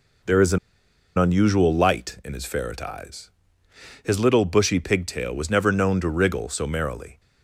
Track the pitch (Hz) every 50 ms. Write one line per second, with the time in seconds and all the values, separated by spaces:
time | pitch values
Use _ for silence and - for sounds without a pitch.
0 | _ _ _ _ _ - 92 95 98 87 95 92 _ _ _ _ _ _ _ _
1 | _ _ _ 92 90 90 87 95 104 107 101 98 90 82 80 82 87 92 87 -
2 | - - - - _ 73 69 64 65 - - 69 62 60 57 - - 50 - -
3 | - - - - - _ _ _ _ _ _ _ _ _ _ - - - - -
4 | _ - 104 95 113 127 123 117 104 90 85 104 101 - 101 90 - - 107 95
5 | 87 - - 73 62 60 62 69 76 80 104 101 101 104 98 98 98 95 95 92
6 | 87 85 78 82 95 95 - 62 55 55 - - 78 71 80 80 80 67 60 58
7 | - - - _ _ _ _ _